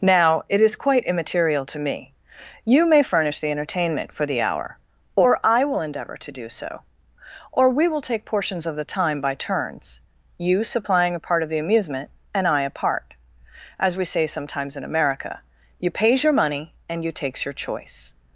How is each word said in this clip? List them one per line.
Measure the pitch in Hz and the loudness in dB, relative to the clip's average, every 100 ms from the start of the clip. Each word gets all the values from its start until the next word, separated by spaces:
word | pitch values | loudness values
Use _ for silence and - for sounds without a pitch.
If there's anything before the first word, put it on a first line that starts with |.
Now, | 190 185 165 160 - | 6 6 6 2 0
it | 202 | 4
is | 220 - | 4 2
quite | 277 262 | 2 2
immaterial | - 180 - 180 165 147 135 | 2 -2 0 0 2 0 -4
to | 156 | -4
me; | 147 98 - _ _ - - - | -4 -4 -10 _ _ -20 -20 -8
you | - 269 339 | 2 4 6
may | 302 | 4
furnish | 277 170 151 - | 4 2 0 -2
the | 151 | -4
entertainment | 147 147 180 170 147 - | -4 -4 -2 -2 -2 -6
for | - | -6
the | 143 127 | -2 0
hour, | 107 76 57 - _ _ _ | -2 -2 -6 -14 _ _ _
or | - 247 240 | 2 4 4
I | 214 233 | 2 2
will | 285 233 | 2 -2
endeavor | 156 143 120 - | -4 -8 -10 -12
to | - | -12
do | 131 117 | -12 -10
so, | - - - _ _ _ _ - - - | -10 -10 -12 _ _ _ _ -20 -20 -6
or | - 262 | 2 4
we | 254 339 | 4 2
will | 311 | 0
take | - 220 | -2 -4
portions | - 208 - 180 | -2 -2 -2 -4
of | 165 | -4
the | 151 147 | -4 -6
time | 196 165 147 | -2 0 0
by | 139 | -2
turns | 135 - 180 113 - - - _ _ _ - | -4 -4 -2 -4 -8 -12 -12 _ _ _ -6
you | 175 185 | 0 2
supplying | 220 233 214 185 175 | 2 0 2 2 2
a | 175 | -2
part | - 170 | -2 0
of | 156 | 0
the | 156 | -2
amusement, | 160 220 170 135 143 - _ | 2 2 2 -6 -8 -18 _
and | 202 185 | -2 0
I | 147 | 0
a | 139 | -2
part; | - 180 131 - - _ _ - - - - | -2 -2 -2 -8 -20 _ _ -20 -20 -20 -2
as | 190 | -2
we | 180 | 0
say | 180 175 | 0 0
sometimes | 156 156 143 147 139 | 0 -2 -6 -6 -6
in | 139 | -8
America, | 139 156 147 135 - - _ _ _ _ | -4 0 0 0 -8 -12 _ _ _ _
'you | 180 | -4
pays | - 220 262 | 2 2 4
your | 311 | 2
money, | 269 151 143 160 _ - | 2 0 -2 -10 _ -8
and | 170 | -6
you | 165 | -6
takes | - 139 - | -4 -6 -6
your | 139 | -8
choice. | 139 - 110 - - - _ _ | -6 -6 -6 -6 -6 -6 _ _